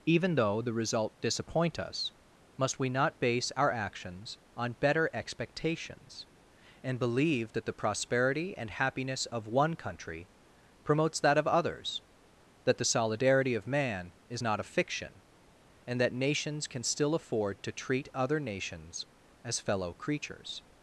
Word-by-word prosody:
Even 170 +2 +5
though 110 -4 +3
the 120 0 -3
result 110 -1 0
disappoint 160 +8 +1
us, - - -3 0.5
must 130 0 0
we 135 -1 +1
not 130 +2 +2
base 125 -2 +2
our 145 +2 +4
actions 100 -1 -7 0.2
on 120 -1 -3
better 150 +3 +4
expectations, 125 +8 -6 0.6
and 130 -1 -3
believe 125 -1 +2
that 115 - -3
the - - -3
prosperity 130 - +1
and 115 -2 -7
happiness 130 0 -1
of 115 -2 -6
one 140 +8 +3
country 85 - -10 0.6
promotes 155 +1 +3
that 145 -1 +6
of 150 - +4
others, 170 - +1 0.6
that - - +3
the - - 0
solidarity 130 +4 +4
of 110 -4 -3
man 125 -11 -1
is 120 0 -6
not 105 -3 +1
a - - -7
fiction, - - -2 0.6
and 125 0 -3
that 125 -1 +4
nations 150 +3 0
can 125 -4 -8
still 150 +6 +2
afford 105 -10 -2
to 110 - -5
treat 130 +4 -2
other 135 +4 +1
nations 95 - -6 0.4
as 115 0 -1
fellow 95 -6 -2
creatures? 150 -1 -6
125 Hz, 145 wpm, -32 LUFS, 110-145 Hz, 0.6 s, that